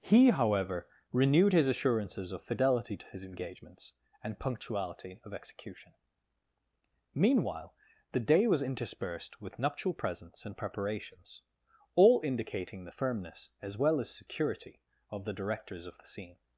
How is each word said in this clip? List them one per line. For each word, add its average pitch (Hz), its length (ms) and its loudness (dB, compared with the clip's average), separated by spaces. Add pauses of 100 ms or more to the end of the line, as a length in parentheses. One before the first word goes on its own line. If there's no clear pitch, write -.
He, 247 300 8
however, 98 580 0 (240)
renewed 143 400 6
his 156 140 6
assurances 107 640 0
of 92 120 -8
fidelity 120 540 0
to - 100 -16
his 95 160 -10
engagements 92 720 -10 (300)
and 147 160 -6
punctuality 95 840 -6
of 101 100 -10
execution. - 600 -12 (1200)
Meanwhile 131 600 0 (400)
the 127 60 0
day 156 260 4
was 160 180 2
interspersed 107 760 -6
with - 180 -10
nuptial - 360 -2
presents - 520 -8
and 107 120 -8
preparations, - 840 -8 (520)
all 208 280 8
indicating 110 600 -4
the 87 80 -10
firmness 104 600 -4 (100)
as 101 160 -8
well 147 240 2
as 113 100 -4
security - 680 -6 (300)
of 101 160 -6
the 104 80 -4
directors 95 520 -6
of 87 120 -12
the - 80 -16
scene. 90 320 -10 (180)